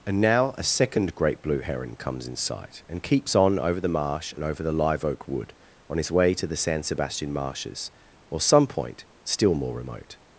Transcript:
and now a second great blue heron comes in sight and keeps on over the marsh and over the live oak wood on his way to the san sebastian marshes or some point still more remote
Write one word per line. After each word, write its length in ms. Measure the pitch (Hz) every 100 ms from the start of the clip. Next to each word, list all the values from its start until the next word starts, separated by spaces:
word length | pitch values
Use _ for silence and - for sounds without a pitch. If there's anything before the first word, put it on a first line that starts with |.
and 140 | - 98
now 360 | 107 120 135 -
a 60 |
second 500 | - - 127 113 92
great 300 | - 78 -
blue 160 | 78 71
heron 360 | 65 65 62
comes 320 | 58 - 64 62
in 80 |
sight 460 | 62 - 50 - - -
and 140 | 87
keeps 340 | - 139 - 104
on 240 | 95 98
over 220 | 78 90
the 60 | 87
marsh 440 | 78 73 73 -
and 120 | 71
over 180 | 76 76
the 100 | 80
live 320 | 78 78 76
oak 240 | 76 65 -
wood 240 | 67 55 - - - -
on 80 | 80
his 120 | 76
way 240 | 87 90 90
to 100 | 85
the 100 | 80
san 260 | - 78
sebastian 520 | 76 71 71 - 73
marshes 580 | 71 69 64 - - - - - - -
or 100 | 80
some 260 | - 147 139
point 380 | - 60 - - -
still 300 | - - 104
more 220 | 76 64 60
remote 440 | 62 58 - - _